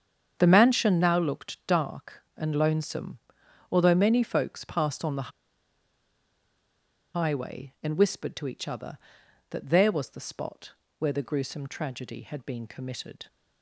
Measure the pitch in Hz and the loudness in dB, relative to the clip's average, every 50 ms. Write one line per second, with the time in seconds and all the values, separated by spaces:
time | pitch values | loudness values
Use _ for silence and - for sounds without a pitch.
0 | _ _ _ _ _ _ _ _ 180 175 180 196 226 262 247 - - 214 185 165 | _ _ _ _ _ _ _ _ 6 8 10 8 8 8 4 2 2 2 4 4
1 | 175 175 170 175 170 147 135 - - - - _ _ - 180 165 143 - - - | 4 4 2 2 0 0 -2 -4 -8 -16 -16 _ _ 0 0 0 0 -2 -8 -14
2 | _ - - - _ _ _ - 156 156 151 147 156 156 156 156 151 - - - | _ -18 -20 -20 _ _ _ -6 -4 -2 0 2 2 2 2 -2 -4 -4 -6 -8
3 | - - - - _ _ _ _ _ _ _ _ _ _ - 180 170 180 175 180 | -8 -8 -12 -16 _ _ _ _ _ _ _ _ _ _ 0 4 4 6 6 6
4 | 196 220 226 247 233 - - 156 131 - - - - - - 170 156 151 - - | 4 4 4 2 0 0 0 -2 -2 -2 -8 -14 -14 -6 -2 -2 -2 -2 -2 -4
5 | - 156 139 139 123 - _ _ _ _ _ _ _ _ _ _ _ _ _ _ | -4 -4 -4 -4 -8 -10 _ _ _ _ _ _ _ _ _ _ _ _ _ _
6 | _ _ _ _ _ _ _ _ _ _ _ _ _ _ _ _ _ _ _ _ | _ _ _ _ _ _ _ _ _ _ _ _ _ _ _ _ _ _ _ _
7 | _ _ _ 175 170 156 147 131 - - - - 143 131 _ _ - 151 156 156 | _ _ _ -2 0 0 -2 -2 -6 -8 -10 -12 -14 -14 _ _ -6 -4 2 2
8 | 202 196 - - - 139 143 - 151 135 - _ - 156 131 - - - - - | 2 2 2 -6 -8 -8 -8 -6 -8 -8 -8 _ -8 -8 -8 -8 -8 -12 -14 -14
9 | _ - - _ _ _ _ _ _ _ - - - 127 156 180 202 220 190 151 | _ -20 -20 _ _ _ _ _ _ _ -10 -10 -2 2 4 4 4 4 2 -2
10 | 135 - _ 135 - - - - - - - _ - - - _ _ _ _ _ | -4 -4 _ -14 -14 -14 -10 -8 -10 -10 -10 _ -20 -20 -20 _ _ _ _ _
11 | 160 147 127 143 123 - 156 139 135 - - 156 139 131 - - 160 135 123 - | -2 -2 -2 -2 -4 -2 -4 -4 -4 -4 -8 -10 -10 -10 -8 -6 -6 -6 -6 -10
12 | 127 - 120 117 - - 151 139 - - 127 117 117 107 - - 131 127 127 - | -12 -12 -12 -14 -12 -12 -12 -10 -8 -8 -8 -8 -8 -10 -10 -10 -10 -8 -8 -10
13 | - - - - - _ _ _ _ _ _ _ | -12 -14 -16 -16 -20 _ _ _ _ _ _ _